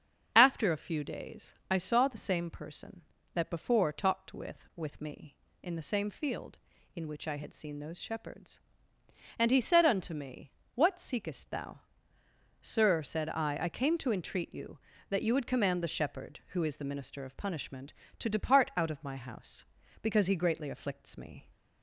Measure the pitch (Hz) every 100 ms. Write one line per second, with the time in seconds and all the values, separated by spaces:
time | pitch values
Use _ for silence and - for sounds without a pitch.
0 | _ _ _ 220 262 - 196 151 - 156
1 | 143 - - - - - _ 190 - 233
2 | 262 190 - 175 170 - 160 - - 175
3 | _ _ _ 175 165 160 - 233 160 -
4 | 190 - - - - - - - 151 -
5 | 151 - 151 _ _ _ 180 165 - 202
6 | 202 - 294 185 - - _ _ _ -
7 | 156 151 160 147 147 - 147 147 147 175
8 | - 226 - - - - _ _ _ _
9 | _ - - - 233 262 - 339 330 196
10 | - 156 139 - 139 _ _ - 339 -
11 | - 240 - - - - 71 - _ _
12 | _ _ _ _ _ _ - - 214 165
13 | 151 160 156 - 151 147 170 - 277 339
14 | 262 202 - 185 170 151 - 160 _ -
15 | - 196 214 254 - 254 196 180 165 -
16 | 147 135 - - - 180 160 - 139 143
17 | 135 - 135 - 202 170 - 131 139 -
18 | - - 220 208 - 277 - - 160 151
19 | 139 135 123 113 - - - _ - -
20 | 226 214 185 185 175 160 147 135 - -
21 | - - - 139 - _ _ _